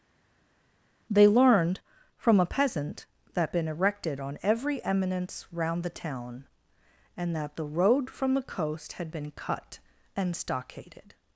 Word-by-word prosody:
They 205 0 +9
learned, 205 -6 +6 0.4
from 225 -5 +5
a 180 - +5
peasant, 175 - -2 0.3
that 170 -1 -1
been 170 -2 0
erected 165 -3 -1
on 140 +1 -6
every 255 +7 0
eminence 185 -1 -1
round 170 +1 -2
the 175 - -3
town; 130 -6 -8 0.7
and 175 -2 -3
that 150 -1 -5
the 160 - -3
road 205 - +3
from 265 -1 0
the 270 - +1
coast 155 - -5
had 170 -3 -7
been 150 -2 -7
cut, - - -7 0.4
and 185 -3 -1
stockaded. 130 -6 -6
175 Hz, 135 wpm, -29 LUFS, 155-205 Hz, 0.7 s, They